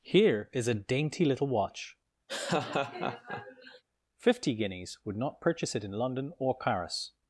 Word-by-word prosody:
"Here 175 - +5
is 125 -4 -1
a 120 - +4
dainty 135 - +1
little 140 -1 +3
watch. 130 - -1 2.2
Fifty 240 - +3
guineas 95 -5 -4
would 105 -2 -6
not 135 +7 -3
purchase 170 0 +1
it 105 - -2
in 100 - -8
London 130 +6 -2
or 130 -1 +1
Paris. - - -1
130 Hz, 130 wpm, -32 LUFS, 110-150 Hz, 2.2 s, Here